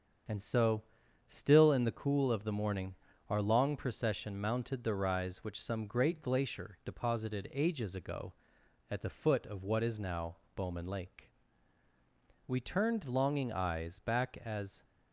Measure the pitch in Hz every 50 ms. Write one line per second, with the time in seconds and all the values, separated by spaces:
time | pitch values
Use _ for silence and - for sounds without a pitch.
0 | _ _ _ _ _ - 110 104 - - - 123 117 113 110 110 - _ - _
1 | _ _ _ _ _ _ - - - - 143 156 156 151 143 127 120 117 - -
2 | - 139 143 143 135 127 117 101 104 110 101 104 107 104 101 98 95 95 92 _
3 | _ - - _ _ - 101 107 104 104 110 120 135 147 147 - - 131 110 -
4 | - 110 101 - - 107 101 101 101 107 117 127 120 - 135 123 117 117 104 98
5 | 98 95 92 92 92 92 87 - - 110 - - - - 117 110 107 104 - 120
6 | 127 160 165 156 - 127 127 131 139 131 - - 90 107 - _ _ 123 - -
7 | - 120 117 113 110 107 107 101 98 - - 135 151 175 165 139 113 92 92 95
8 | 87 - 90 92 - 95 - _ _ _ _ _ _ _ _ _ _ _ 107 98
9 | - 95 - - - 156 143 117 - - 104 95 92 98 110 110 113 117 113 110
10 | 101 92 87 85 82 82 82 - _ _ _ - 95 90 87 87 85 90 98 98
11 | 90 - _ - - - _ _ _ _ _ _ _ _ _ _ _ _ _ _
12 | _ _ _ _ _ _ _ _ _ - 127 127 - - - 190 214 226 233 220
13 | 175 131 123 131 135 139 147 143 135 120 107 92 92 90 82 80 82 85 87 -
14 | _ - 113 120 127 - - - - 117 110 104 101 98 - - - _ _ _
15 | _ _